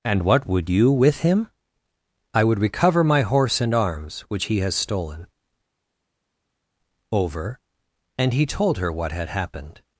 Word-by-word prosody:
And 100 -3 0
what 135 +8 +3
would 90 -1 -2
you 110 +9 +4
with 140 +2 +3
him? 190 +7 +1 0.8
I 110 -1 +3
would 115 -2 +2
recover 170 - +2
my 150 -3 +4
horse 135 -2 +1
and 115 -1 0
arms 80 -9 -3
which 100 -4 -3
he 110 -2 -1
has 95 -2 -2
stolen; 85 -5 -4 1.8
over 95 - -3 0.6
and 130 -1 +1
he 145 +4 +2
told 195 +2 -1
her 90 -2 -3
what 80 -1 -5
had 85 -1 -6
happened. 75 +3 -8
110 Hz, 150 wpm, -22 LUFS, 90-135 Hz, 1.8 s, you